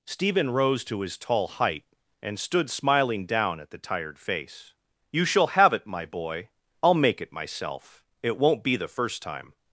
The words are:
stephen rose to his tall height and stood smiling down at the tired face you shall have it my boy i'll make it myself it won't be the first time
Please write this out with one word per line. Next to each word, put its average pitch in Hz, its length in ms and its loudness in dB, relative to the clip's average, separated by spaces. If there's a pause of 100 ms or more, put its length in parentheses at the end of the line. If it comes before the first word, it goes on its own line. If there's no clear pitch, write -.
stephen 185 440 0
rose 135 340 2
to 104 180 -6
his 90 160 -6
tall 104 300 0
height 85 380 -2 (360)
and 104 180 -6
stood 170 300 0
smiling 135 560 2
down 98 340 0
at 73 120 -16
the - 60 -14
tired 80 420 -6
face - 540 -8 (380)
you 165 140 0
shall 175 220 4
have 190 260 6
it 110 140 -4
my 87 180 -6
boy 82 440 -8 (340)
i'll 175 100 6
make 143 280 2
it - 100 -10
myself 78 720 -10 (200)
it 117 140 -2
won't 139 260 2
be 127 120 2
the 92 120 -4
first - 340 -4
time 67 320 -10 (200)